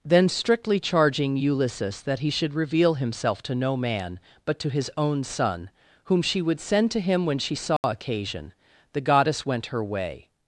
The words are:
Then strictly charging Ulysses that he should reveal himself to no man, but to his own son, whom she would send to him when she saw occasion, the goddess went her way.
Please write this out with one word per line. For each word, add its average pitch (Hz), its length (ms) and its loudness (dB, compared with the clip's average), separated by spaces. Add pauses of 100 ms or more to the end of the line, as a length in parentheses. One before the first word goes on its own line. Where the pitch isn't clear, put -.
Then 175 260 6
strictly 220 500 0
charging 147 580 2
Ulysses 135 640 -2
that 135 180 -4
he 151 100 -2
should 147 240 -2
reveal 160 420 2
himself 120 480 -2
to 131 120 -4
no 131 220 0
man, 101 420 -4 (260)
but 151 140 -2
to 156 100 -4
his 131 280 -2
own 147 260 0
son, 95 460 -2 (360)
whom 185 180 2
she - 180 -2
would 165 200 -2
send 220 320 2
to 226 80 -2
him 180 240 2
when 143 140 0
she - 160 -4
saw 147 360 -2
occasion, 101 640 -6 (400)
the 147 80 -2
goddess 143 440 2
went 123 220 -2
her 113 160 -4
way. 95 460 -6 (180)